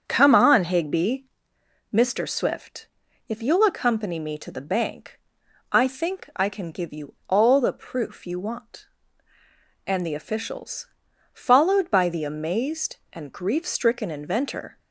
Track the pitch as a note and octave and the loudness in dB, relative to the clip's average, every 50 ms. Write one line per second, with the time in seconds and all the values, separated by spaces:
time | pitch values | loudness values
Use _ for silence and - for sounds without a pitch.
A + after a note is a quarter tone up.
0 | _ - - - C4+ C#4+ B3+ G#3 A3+ C#4 C#4+ G#3 F3 D#3 F#3 F3 D#3 D3 D3+ E3 | _ -6 2 4 6 8 8 8 8 6 6 4 4 2 0 0 0 0 0 0
1 | E3+ G#3+ C4 C4+ _ _ _ _ _ _ _ _ _ _ _ _ _ _ - G#3+ | 0 0 -2 -4 _ _ _ _ _ _ _ _ _ _ _ _ _ _ 0 2
2 | B3 B3 - - F3 - - - - D#3 - - - - _ - - _ _ _ | 2 2 0 -6 -6 -6 -4 -2 -2 -2 -2 -2 -10 -18 _ -20 -20 _ _ _
3 | _ _ _ _ _ _ A3 A3 A3+ B3 D#4+ F#4+ G#4+ G#4 - - - B3 A#3 A3 | _ _ _ _ _ _ -8 -4 0 0 4 4 4 2 2 0 0 0 0 0
4 | A3 F3+ E3+ D#3+ D#3 D3+ D3+ D3+ - - - - C#3 D#3 F3+ A3+ A3 - - - | -2 -4 -4 -4 -4 -6 -6 -8 -10 -10 -12 -12 -6 -2 -2 -2 -2 -2 -6 -12
5 | _ - - _ _ _ _ _ _ _ _ _ _ _ - A3 B3+ C4 - - | _ -20 -20 _ _ _ _ _ _ _ _ _ _ _ 2 2 2 2 -2 -2
6 | D#4+ F4+ F#4+ F#4 - - _ - F#3+ G#3 - - F3+ E3 - - F3 E3 D3+ D3+ | -4 -4 -4 -6 -12 -14 _ -2 -2 -2 -2 -6 -8 -8 -4 -6 -6 -6 -6 -10
7 | D3 C3+ _ _ _ - F#3 G3+ A3 A#3+ C4 C#4+ B3+ G3+ - _ - - - B3+ | -10 -12 _ _ _ 0 2 4 6 6 4 4 2 0 -2 _ -16 -6 -4 -4
8 | A3+ - - - - F3 F3+ F3+ F#3+ G#3+ A#3 - _ _ - - - _ _ _ | -4 -4 -8 -14 -10 -8 -6 -6 -6 -6 -8 -8 _ _ -20 -20 -20 _ _ _
9 | _ _ _ _ _ _ _ _ _ _ _ _ _ _ _ _ _ - F#3+ F3+ | _ _ _ _ _ _ _ _ _ _ _ _ _ _ _ _ _ -4 -2 -2
10 | F3 E3 D3 D3+ - - A3 A3+ G#3+ - - - - - - - - _ _ _ | -2 -4 -4 -6 -4 -4 -6 -6 -4 -8 -10 -10 -10 -12 -14 -14 -14 _ _ _
11 | _ _ _ _ _ _ _ - - - B3 C4+ D#4+ F4+ G4 G4+ F4+ - - F#3+ | _ _ _ _ _ _ _ -10 4 6 6 6 6 4 2 0 2 2 2 2
12 | F3+ F3 D#3+ E3 D3+ D3 D3+ D3+ D#3 D#3+ F#3 A3 B3+ C#4+ D#4+ - - - - _ | 2 2 -2 -4 -4 -4 -4 -4 -4 -2 -2 -2 -2 -4 -6 -6 -8 -10 -10 _
13 | _ _ - E3+ D3+ C#3 - - F3+ F#3+ B3+ E4 E4+ - - - - A#3 A#3 - | _ _ -12 -12 -12 -12 -10 -6 -4 -2 -2 -2 -4 -6 -8 0 0 0 0 0
14 | A#3 F3 D#3 C#3+ D3 C#3+ F3+ A#3 C#4+ C4+ - F#2+ - - _ _ _ _ | -6 -6 -6 -8 -4 -4 -2 -2 -2 -4 -6 -10 -10 -12 _ _ _ _